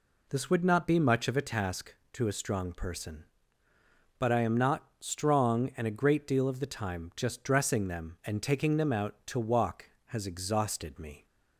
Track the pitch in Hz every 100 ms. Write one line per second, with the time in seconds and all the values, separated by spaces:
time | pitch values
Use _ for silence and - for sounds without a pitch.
0 | _ _ _ 135 - 180 180 175 160 170
1 | 143 117 - 127 - 113 95 92 - -
2 | _ - 113 - - 98 90 87 92 82
3 | - 78 - _ _ _ _ _ _ _
4 | _ _ 123 120 113 117 127 160 _ _
5 | - - 151 143 120 117 131 - 113 104
6 | 143 151 - 131 131 127 135 - 98 87
7 | 85 - 120 - - 139 139 117 95 85
8 | 80 82 - 107 - 139 151 151 156 110
9 | 104 _ - 127 113 120 95 - - _
10 | _ 117 98 87 92 107 107 - 78 67
11 | 78 73 _ _ _